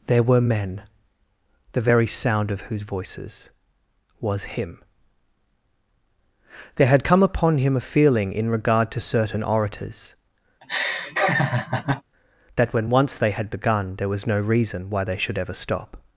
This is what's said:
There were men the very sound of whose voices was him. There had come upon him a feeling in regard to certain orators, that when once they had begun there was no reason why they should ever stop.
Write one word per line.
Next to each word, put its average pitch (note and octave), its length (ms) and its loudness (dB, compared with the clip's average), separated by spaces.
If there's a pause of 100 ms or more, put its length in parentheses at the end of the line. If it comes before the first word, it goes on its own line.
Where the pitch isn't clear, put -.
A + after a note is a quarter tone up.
There A#2+ 160 4
were B2 180 4
men G#2 420 -2 (880)
the B2+ 80 0
very A#2 260 4
sound G#2+ 440 0
of G2 100 -6
whose G#2 220 -8
voices - 680 -8 (720)
was G2+ 360 -4
him. F#2+ 280 -8 (1900)
There C#3 120 4
had C3 180 6
come F#3 180 4
upon E3 380 2
him C3+ 180 2
a A#2+ 40 0
feeling A#2+ 520 2
in A2+ 160 -2
regard A2+ 420 2
to A#2 100 -6
certain A2 420 -2
orators, G#2 720 -4 (2500)
that A#2+ 180 0
when A2 160 0
once C3+ 280 2
they A2 140 0
had G#2 180 -6
begun G2+ 460 -2
there G2+ 140 -4
was G2 180 -4
no G#2 120 0
reason G#2 500 0
why G2 160 -2
they F#2 120 -4
should G2 220 -4
ever F2+ 140 -6
stop. - 440 -6 (200)